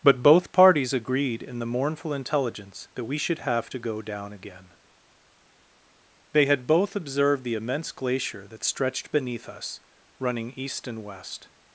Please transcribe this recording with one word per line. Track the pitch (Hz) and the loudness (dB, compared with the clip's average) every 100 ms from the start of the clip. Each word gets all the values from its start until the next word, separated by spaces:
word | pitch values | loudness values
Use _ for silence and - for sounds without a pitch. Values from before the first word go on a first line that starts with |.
But | 147 123 | 6 6
both | 135 170 - | 8 6 6
parties | - 185 160 127 | 8 8 8 0
agreed | 131 110 131 139 113 | -2 0 -2 -2 -4
in | - 120 | -6 -6
the | |
mournful | 117 120 143 156 160 | -4 -2 -2 -4 -6
intelligence | 143 131 147 127 107 98 - - - | -6 -2 0 0 -6 -14 -18 -12 -8
that | |
we | 117 151 | -6 -4
should | - 165 | -4 -2
have | 143 117 - | 0 0 -2
to | 123 | -6
go | 113 107 | -4 -4
down | 110 101 101 | -6 -8 -8
again. | 104 98 92 92 _ _ _ _ _ _ _ _ _ _ _ _ _ _ _ _ | -12 -16 -16 -20 _ _ _ _ _ _ _ _ _ _ _ _ _ _ _ _
They | 151 | 2
had | 143 139 123 | 4 2 4
both | 160 202 | 2 2
observed | 202 147 135 143 139 | -4 -4 0 2 2
the | 123 | -2
immense | 110 113 143 160 | -4 -2 -4 -6
glacier | - 127 131 - 104 101 | -6 -2 -2 -2 -10 -14
that | 113 | -6
stretched | - - 131 - - | -6 -2 -2 -2 -2
beneath | 147 127 117 - | -2 -2 -6 -10
us | 101 - - _ _ _ _ | -12 -12 -12 _ _ _ _
running | 127 120 117 | -2 -2 -6
east | 120 135 - 131 | -8 -8 -8 -8
and | 113 | -10
west. | 104 95 - - - _ _ | -10 -12 -12 -14 -16 _ _